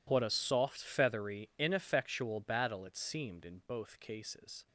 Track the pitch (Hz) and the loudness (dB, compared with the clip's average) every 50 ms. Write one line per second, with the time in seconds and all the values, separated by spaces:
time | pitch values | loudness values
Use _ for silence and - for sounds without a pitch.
0 | _ - 139 127 120 107 - - - - 139 123 131 143 - - - - - - | _ 4 4 4 4 4 0 -2 2 2 4 4 4 2 0 -10 -12 -4 4 4
1 | 135 123 113 107 104 101 101 104 107 _ _ - 147 160 190 185 - - - 135 | 4 4 4 0 -4 -4 -6 -6 -8 _ _ 0 2 2 2 2 2 2 2 2
2 | - - - - 131 113 107 107 101 - 113 120 127 120 110 95 95 95 _ - | 2 0 -2 -2 0 0 0 -2 -2 0 2 2 2 0 0 -4 -8 -10 _ -8
3 | - - - 160 143 113 87 85 80 87 90 90 _ - 120 117 104 - - - | -8 -4 -4 -4 -4 -4 -8 -10 -12 -12 -14 -14 _ -6 -4 -4 -4 -8 -12 -16
4 | - - 110 110 107 - - - - - - - - _ | -10 -10 -8 -8 -8 -10 -12 -12 -12 -16 -16 -16 -16 _